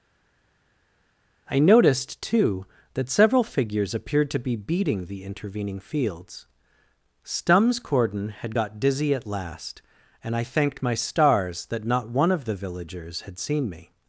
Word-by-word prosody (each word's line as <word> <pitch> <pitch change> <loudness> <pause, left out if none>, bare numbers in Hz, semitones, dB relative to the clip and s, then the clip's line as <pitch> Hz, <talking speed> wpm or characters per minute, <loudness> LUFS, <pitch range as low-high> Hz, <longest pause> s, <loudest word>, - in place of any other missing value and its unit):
I 135 - +1
noticed, 150 - +6
too, 100 - +1 0.3
that 130 -1 -3
several 220 - +6
figures 105 - -2
appeared 145 +5 0
to 140 - -1
be 125 -1 -3
beating 115 - -2
the 95 +1 -10
intervening 100 0 -7
fields. 100 - -5 0.8
Stumm's 220 +8 +3
cordon 110 - -1
had 110 +1 -9
got 110 -2 -2
dizzy 140 +2 +2
at 125 -4 -6
last, 95 -6 -8 0.4
and 115 0 -4
I 115 - -1
thanked 145 0 -1
my 120 -2 0
stars 105 - +2
that 115 -2 -5
not 120 -1 0
one 140 +9 +2
of 170 -8 0
the 110 -3 -3
villagers 90 -3 -8
had 95 -2 -14
seen 145 +5 -1
me. 85 -2 -15
115 Hz, 145 wpm, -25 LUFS, 100-145 Hz, 0.8 s, noticed